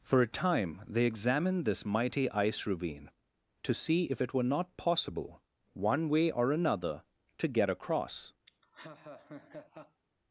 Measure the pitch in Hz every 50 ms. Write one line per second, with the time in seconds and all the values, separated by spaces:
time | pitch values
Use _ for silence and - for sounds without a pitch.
0 | _ - 135 127 123 117 - - 170 185 170 127 98 85 78 95 101 - 98 117
1 | 120 120 113 104 101 120 131 147 170 185 185 185 147 113 95 - - 104 101 110
2 | 123 127 - 147 131 - - 104 104 107 110 - - 110 95 82 87 82 73 71
3 | 69 - _ _ _ _ _ _ _ _ _ _ - - 117 - - - 160 175
4 | 180 - 131 - - - - 131 123 123 139 160 180 _ _ - - 170 170 165
5 | - - 82 80 73 - - - _ _ _ _ _ _ _ 90 95 104 120 151
6 | 165 151 147 156 165 165 - 120 120 131 147 165 175 151 110 90 87 82 73 76
7 | - _ _ _ _ _ _ - - 151 117 113 101 95 92 - - - 165 139
8 | - - - - - - _ _ _ - _ _ _ _ _ - - 160 151 -
9 | - 151 139 120 - - 151 143 - - - 151 - _ _ 214 190 _ _ _
10 | _ _ _ _ _ _